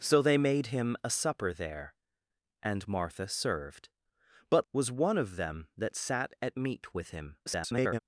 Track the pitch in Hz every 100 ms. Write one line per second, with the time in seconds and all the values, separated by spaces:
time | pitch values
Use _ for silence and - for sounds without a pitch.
0 | - 147 143 143 139 139 113 131 120 120
1 | 120 - 160 - 95 85 82 76 71 _
2 | _ _ _ _ _ _ 107 101 104 95
3 | 85 - 95 - 127 82 71 - - _
4 | _ _ _ - _ 165 - 131 123 123
5 | 175 214 107 90 82 78 80 - 110 -
6 | - 123 131 - 127 - 131 123 - 90
7 | 82 85 76 71 - 90 80 117 123 113